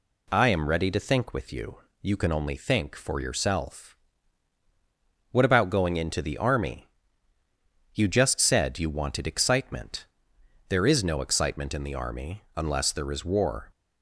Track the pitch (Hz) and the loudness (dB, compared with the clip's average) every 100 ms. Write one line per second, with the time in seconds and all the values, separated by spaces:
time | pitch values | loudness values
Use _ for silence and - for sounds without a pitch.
0 | _ _ _ 95 123 87 73 82 92 101 | _ _ _ 2 4 2 2 0 0 -2
1 | - 131 123 - - - 55 - _ _ | 0 0 0 -8 -8 -10 -10 -12 _ _
2 | - 101 90 78 73 69 - 123 73 - | -4 0 0 0 -2 -6 -2 -2 -2 -10
3 | - 71 64 - 104 95 - - - _ | -6 -4 -4 -2 0 -2 -4 -14 -20 _
4 | _ _ _ _ _ _ _ _ _ _ | _ _ _ _ _ _ _ _ _ _
5 | _ _ _ 120 131 123 92 98 90 85 | _ _ _ 4 6 6 6 2 2 2
6 | 80 90 80 - 113 131 76 - _ _ | 0 -2 -4 -2 0 2 0 -6 _ _
7 | _ _ _ _ _ _ _ _ _ - | _ _ _ _ _ _ _ _ _ 0
8 | 104 117 135 - - 120 67 64 80 73 | 2 4 4 4 4 4 2 -2 -4 -2
9 | 71 - 73 - - 127 - 62 55 - | -4 -4 -6 -2 2 0 0 -12 -10 -14
10 | - _ _ _ - _ _ 92 107 156 | -16 _ _ _ -20 _ _ 2 2 2
11 | 90 73 65 - 76 - 71 76 71 67 | 0 -2 -2 0 -2 -4 -6 -6 -6 -6
12 | 62 60 71 98 _ - 78 69 - - | -6 -6 -10 -12 _ -6 -2 0 -2 -4
13 | 71 71 82 101 87 55 - _ _ _ | -6 -6 -2 0 0 -4 -14 _ _ _